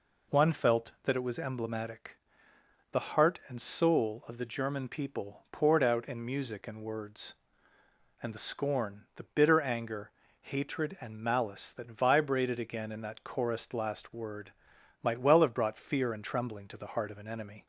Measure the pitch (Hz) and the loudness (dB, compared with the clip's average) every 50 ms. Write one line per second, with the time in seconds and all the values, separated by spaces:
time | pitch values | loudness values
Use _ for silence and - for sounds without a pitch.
0 | _ _ _ _ _ _ - 143 151 165 151 - - 123 117 117 117 - - _ | _ _ _ _ _ _ 4 4 6 4 2 4 4 4 4 4 2 -6 -20 _
1 | _ - 127 127 127 123 120 165 156 135 131 120 113 113 117 110 113 113 110 - | _ -2 0 0 -2 -2 -4 -4 -4 -6 -4 -4 -4 -4 -4 -4 -6 -6 -8 -12
2 | _ - - _ _ _ _ _ _ _ _ _ _ _ _ _ _ _ - 127 | _ -20 -20 _ _ _ _ _ _ _ _ _ _ _ _ _ _ _ -2 -2
3 | - - - - 151 170 175 - - - 127 120 - - - - 170 165 170 143 | -2 0 4 6 6 6 4 -2 -14 -12 -8 -4 -2 -2 0 2 4 4 4 4
4 | 113 107 107 117 - - 120 117 123 117 - - 131 139 143 139 131 123 - - | 2 0 -4 -8 -10 -14 -8 -8 -8 -6 -4 -4 -4 -4 -4 -4 -6 -6 -6 -6
5 | 143 135 _ 117 101 101 98 - _ _ - - 156 151 160 160 139 120 120 117 | -6 -4 _ -6 -8 -8 -12 -18 _ _ -4 2 4 4 6 6 6 4 4 2
6 | 120 - 127 117 117 120 135 143 135 117 107 101 - - 107 110 107 110 110 110 | -2 -6 -10 -8 -6 -4 -4 -4 -4 -4 -8 -8 -8 -10 -10 -8 -8 -6 -6 -6
7 | 104 104 104 - - - - _ _ _ _ _ _ _ _ _ _ _ _ _ | -8 -8 -8 -8 -8 -8 -8 _ _ _ _ _ _ _ _ _ _ _ _ _
8 | _ _ _ _ - 117 107 107 - - - - 143 143 143 131 113 101 101 104 | _ _ _ _ -8 -8 -4 0 0 0 0 0 -2 0 0 0 -2 -4 -6 -14
9 | - _ _ - - _ _ 151 147 156 160 160 147 135 120 117 117 110 113 104 | -20 _ _ -18 -18 _ _ 4 8 8 8 6 4 0 -2 -2 -4 -6 -8 -8
10 | 104 - _ _ _ _ _ _ _ - - 139 139 - - - 156 147 151 - | -8 -12 _ _ _ _ _ _ _ -6 -4 -4 -4 -4 -4 -4 -4 -4 -4 -10
11 | 127 110 110 107 110 117 120 127 117 101 98 - - - - - 120 120 113 - | -12 -12 -10 -4 -2 0 2 2 0 -2 -4 -6 -6 -6 -6 -8 -12 -12 -2 2
12 | 131 123 139 156 151 139 135 131 127 123 120 117 117 - - 113 110 107 107 110 | 4 6 6 6 4 2 0 0 2 0 -2 -4 -4 -6 -6 -6 -6 -6 -8 -8
13 | 110 107 113 - _ - - - 123 120 117 110 - - - 117 110 110 104 - | -8 -10 -10 -12 _ -8 -4 -2 0 0 -2 -2 -4 -6 -4 -4 -2 -2 -4 -6
14 | - - - 117 113 107 104 104 101 - _ _ _ _ _ _ _ _ _ _ | -8 -10 -10 -10 -8 -8 -8 -12 -14 -16 _ _ _ _ _ _ _ _ _ _
15 | - 117 117 123 123 139 151 170 165 127 110 127 113 107 - - - - 143 135 | -2 -2 -2 2 6 8 8 8 8 6 4 0 0 0 0 -6 -6 -4 0 0
16 | 127 120 110 107 104 - - 127 120 120 107 101 101 101 - 104 107 98 - 117 | 0 0 -2 -4 -6 -2 -2 -2 -2 -2 -8 -10 -12 -14 -12 -12 -12 -4 -2 -2
17 | 107 104 101 101 104 107 113 113 107 101 104 107 _ | -2 -2 -8 -12 -10 -8 -8 -8 -8 -10 -14 -18 _